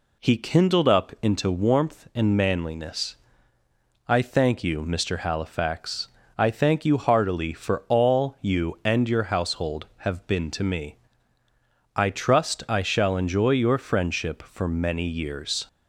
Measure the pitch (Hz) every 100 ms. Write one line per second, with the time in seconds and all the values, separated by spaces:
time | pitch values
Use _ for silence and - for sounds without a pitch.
0 | _ _ - 117 - 165 185 180 143 98
1 | - - 110 98 98 90 107 131 156 -
2 | - 120 107 101 95 90 82 80 78 -
3 | - - _ _ _ _ _ _ _ _
4 | - 120 120 - 127 117 87 78 80 82
5 | - 90 90 80 80 - 80 82 - -
6 | - _ _ - 113 - 147 156 151 143
7 | - 113 98 87 82 80 - 98 - 117
8 | 123 127 139 - 101 90 82 - 107 117
9 | 117 117 98 92 87 - 82 78 - _
10 | 101 87 - 92 80 - 95 90 73 -
11 | _ _ _ _ _ _ _ _ _ -
12 | 101 - - 135 160 - - 107 92 -
13 | 98 92 90 95 117 135 117 131 - 104
14 | 90 - 85 76 - - 90 85 87 85
15 | 87 82 73 71 76 - - _